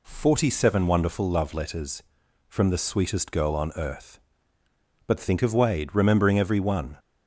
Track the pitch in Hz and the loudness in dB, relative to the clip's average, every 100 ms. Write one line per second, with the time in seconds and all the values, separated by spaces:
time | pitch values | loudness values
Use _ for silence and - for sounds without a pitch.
0 | - - 147 151 143 - 120 101 87 87 | -18 -2 2 2 0 2 2 2 2 2
1 | 85 - 95 85 76 80 78 85 73 - | 2 -2 -2 -2 -2 -6 -8 -8 -10 -12
2 | _ _ _ _ _ - 98 87 - 104 | _ _ _ _ _ 0 0 0 -2 -2
3 | 90 92 - 85 76 76 78 - 73 71 | -2 -2 -4 -2 0 -2 -4 -6 -8 -8
4 | - - _ _ _ _ _ _ _ _ | -16 -20 _ _ _ _ _ _ _ _
5 | - 107 - 92 120 113 120 87 71 101 | -4 -4 0 0 2 2 2 0 -2 2
6 | 101 107 98 101 98 107 95 98 73 73 | 4 4 4 2 2 0 0 -2 -4 -14
7 | _ _ | _ _